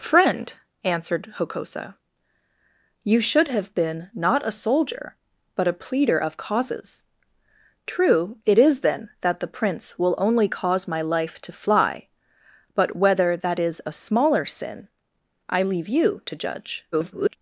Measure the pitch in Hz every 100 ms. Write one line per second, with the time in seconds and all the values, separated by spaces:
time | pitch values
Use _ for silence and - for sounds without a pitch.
0 | - 330 339 165 - - _ _ 190 170
1 | 165 170 196 - 160 160 - - - -
2 | _ _ _ _ _ _ _ _ _ _
3 | 202 226 220 302 320 240 185 - 160 160
4 | 180 226 170 262 - 208 214 285 294 -
5 | - _ _ _ _ - 180 175 - 262
6 | 277 160 160 - - 214 254 - - -
7 | _ _ _ _ _ _ _ _ - -
8 | 359 170 180 220 - 202 294 277 156 143
9 | - _ 180 175 - - 208 170 - -
10 | 180 - 208 233 208 - 180 185 - 160
11 | 160 165 165 - - - - 208 101 64
12 | _ _ _ _ _ _ _ - 180 170
13 | 196 190 175 175 180 175 170 156 - -
14 | - 214 302 233 143 - - 107 202 _
15 | _ _ _ _ - 185 190 180 165 277
16 | 311 - - - - - - - _ 156
17 | 165 - - -